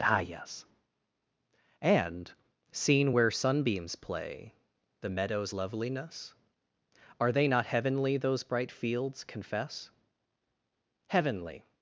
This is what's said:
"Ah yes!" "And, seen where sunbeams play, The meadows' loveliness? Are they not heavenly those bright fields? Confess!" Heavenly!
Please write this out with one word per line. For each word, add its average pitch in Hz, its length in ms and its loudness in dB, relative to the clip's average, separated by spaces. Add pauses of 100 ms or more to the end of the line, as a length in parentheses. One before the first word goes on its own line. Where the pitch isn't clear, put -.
"Ah 110 160 4
yes!" 85 460 -10 (1160)
"And, 87 500 2 (400)
seen 139 420 4
where 117 180 6
sunbeams 120 680 0
play, 82 580 -8 (480)
The 101 80 -4
meadows' 101 440 -2
loveliness? 113 840 -6 (840)
Are 120 120 4
they 139 160 4
not 123 200 4
heavenly 135 500 2
those 135 260 0
bright 127 280 -2
fields? 123 520 -4
Confess!" - 680 -8 (1160)
Heavenly! 98 560 -2 (180)